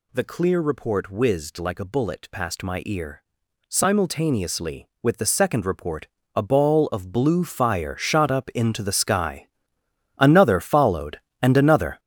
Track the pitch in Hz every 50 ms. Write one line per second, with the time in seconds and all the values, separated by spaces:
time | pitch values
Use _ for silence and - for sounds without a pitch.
0 | _ _ _ 127 120 - - - 135 180 180 175 160 147 135 - - 117 104 95
1 | 87 - 95 101 131 123 95 82 73 78 _ - 85 87 87 - 87 90 - 139
2 | 120 90 - - - - - 104 90 85 - - - 92 90 90 - - 104 90
3 | 82 73 69 _ _ _ _ _ _ _ _ _ _ _ - - - 190 202 208
4 | 190 - - 151 160 160 135 104 90 80 - - 85 80 71 65 - _ _ _
5 | - 120 107 - 107 - - - 202 180 - 117 87 95 87 - - 87 78 76
6 | - _ _ _ _ _ _ - 104 95 135 139 143 147 156 156 151 - - 104
7 | 92 92 92 117 127 151 170 180 175 - - - 127 117 104 90 80 71 67 -
8 | - - - 156 151 131 131 135 - - _ 123 117 113 110 - 101 101 98 -
9 | - - 110 92 85 78 69 69 - _ _ _ _ _ _ _ _ _ _ _
10 | _ _ _ - 139 139 156 190 196 123 98 87 - - - 147 139 113 87 78
11 | 73 73 - - _ _ _ _ - 127 127 139 147 151 156 117 85 71 - _
12 | _